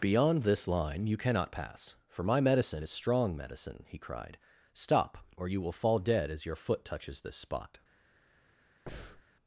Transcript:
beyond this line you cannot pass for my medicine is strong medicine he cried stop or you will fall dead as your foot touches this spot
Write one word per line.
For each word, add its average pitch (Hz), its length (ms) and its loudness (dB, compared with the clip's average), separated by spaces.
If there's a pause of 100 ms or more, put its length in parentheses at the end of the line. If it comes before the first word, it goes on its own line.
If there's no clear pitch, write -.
beyond 131 400 4
this 104 260 4
line 85 380 0
you 107 100 2
cannot 110 360 0
pass - 420 -10 (140)
for - 160 -6
my 117 180 4
medicine 131 440 2
is 76 100 -6
strong 117 440 2
medicine 65 540 -10
he - 80 -12
cried - 400 -10 (380)
stop - 420 2 (220)
or 90 100 -4
you 95 100 0
will 87 140 -2
fall 113 260 2
dead 92 320 2
as 78 140 -6
your 82 100 -4
foot - 300 -2
touches - 380 -10
this - 120 -10
spot - 440 -8 (1700)